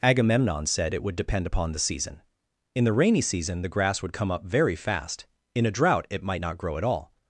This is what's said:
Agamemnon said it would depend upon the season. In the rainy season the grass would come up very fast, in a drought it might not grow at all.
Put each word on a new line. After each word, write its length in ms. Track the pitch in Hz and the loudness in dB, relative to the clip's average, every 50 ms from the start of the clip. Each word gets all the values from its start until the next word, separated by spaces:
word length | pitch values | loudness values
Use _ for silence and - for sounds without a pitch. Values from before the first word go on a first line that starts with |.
| - | 4
Agamemnon 600 | 127 131 127 117 113 113 123 131 101 80 73 78 | 4 4 6 6 6 6 4 4 2 0 -2 -2
said 280 | - - - 85 80 - | -2 0 0 0 0 -2
it 100 | 82 - | -2 -4
would 120 | 98 87 | -4 -4
depend 300 | 87 92 - - 98 87 | -2 -2 0 0 -2 0
upon 280 | 85 - 92 85 82 | 0 0 0 0 0
the 60 | 80 78 | -2 -2
season. 440 | - - 80 69 - - - - _ _ _ _ _ _ _ _ _ _ _ | -4 -4 -4 -6 -6 -10 -10 -18 _ _ _ _ _ _ _ _ _ _ _
In 100 | 127 120 | 2 2
the 80 | 113 | 4
rainy 280 | 104 113 127 220 226 160 | 4 4 4 4 4 2
season 440 | - - - 90 80 92 87 87 | 2 0 -2 -2 -2 -4 -4 -4
the 60 | 90 | -6
grass 340 | 90 - 101 95 98 98 - | -4 0 0 0 2 0 -2
would 120 | - 90 - | -6 -8 -4
come 160 | - 104 95 | -2 -2 -2
up 140 | 90 85 - | -2 -4 -4
very 320 | 92 101 135 165 120 82 | -2 0 2 2 2 0
fast, 500 | - - - 101 80 - - - - - _ _ _ _ _ _ | -2 -4 -4 -4 -4 -4 -8 -12 -12 -14 _ _ _ _ _ _
in 100 | 120 117 | 0 0
a 60 | 113 | 0
drought 340 | 98 113 151 180 151 87 - _ | 2 2 2 2 2 0 -2 _
it 120 | 101 92 | -8 -6
might 200 | 90 98 95 85 | -4 -4 -4 -4
not 180 | 87 85 85 87 | -4 -6 -6 -4
grow 180 | - 85 76 | -6 -6 -4
at 80 | 78 98 | -2 -2
all. 280 | 123 113 78 78 _ _ _ _ | -2 -2 -4 -6 _ _ _ _